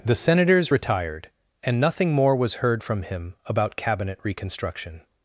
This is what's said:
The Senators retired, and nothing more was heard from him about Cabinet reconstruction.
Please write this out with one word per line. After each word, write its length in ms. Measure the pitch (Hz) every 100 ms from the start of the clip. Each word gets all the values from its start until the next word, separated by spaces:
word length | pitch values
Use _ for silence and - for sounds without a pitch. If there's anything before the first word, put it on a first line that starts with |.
The 120 | 113
Senators 580 | 120 - 170 175 185 165
retired, 580 | 135 - 98 85 78 - _ _ _
and 200 | - 123
nothing 320 | 151 - 180
more 240 | 147 135 131
was 180 | 120
heard 300 | - 123 113
from 220 | - 104
him 320 | 90 92 85 - -
about 320 | 110 104 -
Cabinet 420 | - 101 98 95
reconstruction. 800 | 107 95 98 - 92 - 90 80 _ _